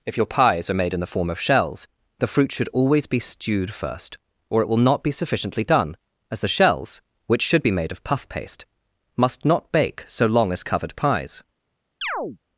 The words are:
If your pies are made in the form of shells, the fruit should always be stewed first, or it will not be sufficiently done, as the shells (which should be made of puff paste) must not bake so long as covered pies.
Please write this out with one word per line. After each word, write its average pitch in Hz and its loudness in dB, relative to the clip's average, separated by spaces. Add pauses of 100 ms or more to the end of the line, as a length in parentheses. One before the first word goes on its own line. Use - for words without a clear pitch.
If - -6
your 113 2
pies 104 2
are 95 0
made 90 0
in 90 -2
the 80 -2
form 87 -2
of 85 -6
shells, 113 0 (320)
the 120 0
fruit 139 2
should - -4
always 139 2
be 127 -2
stewed 104 -2
first, - -6 (320)
or 110 2
it 107 0
will 113 2
not 127 4
be 151 0
sufficiently 113 -4
done, 101 0 (360)
as 113 -8
the - -2
shells - 0 (260)
(which 120 2
should 165 2
be 110 2
made 85 -2
of - -12
puff - -4
paste) - -8 (540)
must 123 0
not 156 2
bake - 0
so - 0
long 110 2
as - -4
covered - -4
pies. 95 -2 (1160)